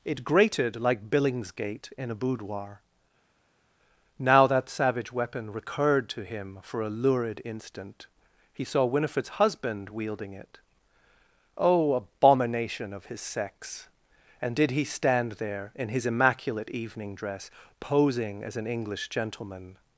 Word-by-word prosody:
It 140 -5 -5
grated 150 - +4
like 115 -3 0
Billingsgate 125 -6 -1
in 130 -2 -7
a 115 - -5
boudoir. 105 -4 -5 1.4
Now 135 +1 +9
that 130 -1 +2
savage 125 -4 0
weapon 120 -2 -4
recurred 135 +4 +1
to 115 - -6
him 100 -2 -10
for 115 +4 -6
a 110 - -3
lurid 115 -1 0
instant 110 -4 -12 0.5
he - - -6
saw 135 - +2
Winifred's 145 +4 0
husband 110 - 0
wielding 105 -2 -7
it. 95 - -18 1.0
Oh, 170 -5 +5
abomination 120 -5 +3
of 100 - -12
his - - -10
sex! - - -7 0.5
And 120 -1 -3
did 150 -3 +4
he 150 +3 +1
stand 125 -4 +1
there, 100 -1 -7
in 130 -5 -5
his 125 +1 -2
immaculate 120 -3 +2
evening 110 -4 -8
dress, 100 -1 -8 0.3
posing 120 -8 +1
as - - -8
an 110 -1 -5
English 115 -4 -5
gentleman? 95 -4 -7
115 Hz, 130 wpm, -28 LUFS, 105-130 Hz, 1.4 s, Now